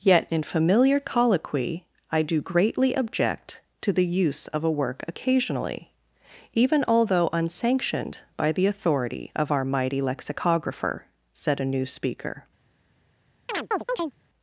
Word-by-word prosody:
"Yet 185 -5 +6
in 165 -1 +1
familiar 215 - +4
colloquy, 180 - 0 0.3
I 160 -1 +3
do 155 0 0
greatly 220 - +2
object 260 -3 -2 0.2
to 200 - +1
the 180 0 +3
use 175 -4 +1
of 155 +1 -4
a 165 - +2
work 145 -3 -3
occasionally, 255 +8 -1 0.6
even 260 +5 +4
although 215 -7 +4
unsanctioned 175 +11 0 0.2
by 155 - +1
the 185 +4 +1
authority 160 - -1
of 155 -1 -1
our 140 -2 +2
mighty 135 0 -1
Lexicographer," 150 +5 -2 0.3
said 145 - -1
a 135 - -1
new 135 0 -1
speaker. 130 - -4
170 Hz, 120 wpm, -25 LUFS, 150-225 Hz, 0.6 s, Yet